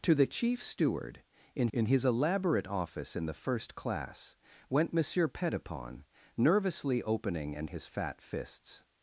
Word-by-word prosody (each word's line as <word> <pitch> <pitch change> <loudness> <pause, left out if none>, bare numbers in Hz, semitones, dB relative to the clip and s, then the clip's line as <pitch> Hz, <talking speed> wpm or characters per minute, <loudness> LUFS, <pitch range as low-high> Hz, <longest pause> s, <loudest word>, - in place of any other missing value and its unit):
To 165 -4 +7
the 140 -1 +7
chief 245 - 0
steward, - - -1 0.3
in 125 -4 +3
in 115 -1 +2
his 130 +3 +4
elaborate 155 - +3
office 95 -3 -4
in 80 - -2
the 80 - -4
first 115 - -3
class, - - -5 0.3
went 150 +5 +3
Monsieur 165 +1 +3
Pettipon, 70 - -5 0.3
nervously 155 - +3
opening 85 -10 -2
and 75 0 -5
his 80 - -7
fat - - -5
fists. - - -9
130 Hz, 145 wpm, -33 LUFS, -, 0.3 s, To